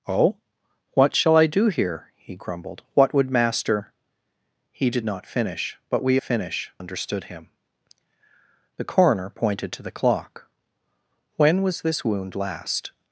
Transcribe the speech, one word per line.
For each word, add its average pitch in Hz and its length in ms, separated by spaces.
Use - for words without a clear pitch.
"Oh, 110 300
what 135 220
shall 160 200
I 160 120
do 196 200
here?" 95 480
he - 200
grumbled. 90 480
"What 135 200
would 135 160
master" 117 640
He 131 180
did 117 160
not 98 220
finish; 101 520
but 120 120
we 131 180
finish - 560
understood 92 480
him. 82 260
The 92 80
coroner 107 440
pointed 101 440
to - 100
the 101 80
clock. - 580
"When 160 240
was 190 200
this 160 220
wound 98 320
last?" 95 580